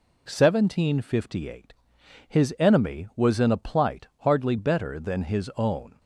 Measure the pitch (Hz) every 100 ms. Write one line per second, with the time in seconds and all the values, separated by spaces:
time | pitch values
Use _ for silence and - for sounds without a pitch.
0 | _ _ - - 143 220 202 - 160 143
1 | - 117 - 92 69 60 _ - _ _
2 | _ - _ 151 139 - 175 214 87 71
3 | 101 - 120 110 120 110 - 160 131 65
4 | - _ 143 147 127 117 107 165 76 73
5 | 82 92 85 104 92 - 113 80 - _